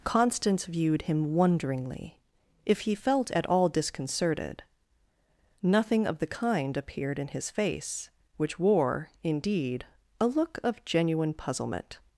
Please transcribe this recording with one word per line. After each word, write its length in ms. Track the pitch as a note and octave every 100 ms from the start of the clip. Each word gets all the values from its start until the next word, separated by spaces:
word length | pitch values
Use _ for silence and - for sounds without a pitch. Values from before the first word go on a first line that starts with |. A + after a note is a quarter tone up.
Constance 600 | - A3+ A#3+ - G#3+ F#3+
viewed 380 | - E3 D#3+ D#3
him 320 | - D#3 D3+
wonderingly. 840 | D#3+ F3+ E3+ C3+ C3 B2+ - - _ _ _ _ _
If 160 | - G#3
he 140 | -
felt 340 | G#3 - C4+ B3
at 160 | E3+ -
all 220 | F#3 F3+
disconcerted, 920 | D#3+ D3+ - C3+ - E3+ D#3 D2 - - _ _ _ _ _ _ _ _ _
nothing 460 | F3+ G#3 A3 A3 G#3+
of 120 | D#3
the 80 | D#3+
kind 500 | - A#3 G3 C3+ C#3
appeared 420 | - - C#3 C#3+
in 100 | C#3+
his 220 | C3 -
face, 580 | - G3+ D3+ - - - _ _ -
which 220 | D3+ -
wore, 520 | F#3 G3+ B2+ C3+ D#3+ _
indeed, 600 | E3 D3+ G3 G3+ B2+ B2 - _ _ _
a 60 | A#3
look 320 | D4 E4 -
of 200 | A#3+ A3
genuine 480 | - E3 E3 D#3+ D#3
puzzlement. 680 | D3+ - B2+ A#2 F2+ - - _